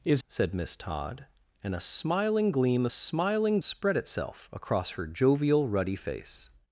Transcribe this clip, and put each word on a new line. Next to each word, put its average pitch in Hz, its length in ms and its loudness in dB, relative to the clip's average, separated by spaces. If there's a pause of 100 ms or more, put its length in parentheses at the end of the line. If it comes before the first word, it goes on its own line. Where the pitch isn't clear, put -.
"Is?" 147 240 4
said 92 260 -2
Miss 87 220 -4
Todd; 76 520 -6 (360)
and 95 120 -4
a 87 60 -6
smiling 214 680 0
gleam 127 340 4
of 117 80 -2
smiling 208 720 0
spread 196 360 -2
itself - 560 -6
across - 380 -2
her 87 160 -6
jovial 143 600 4
ruddy 95 280 0
face. - 560 -8 (200)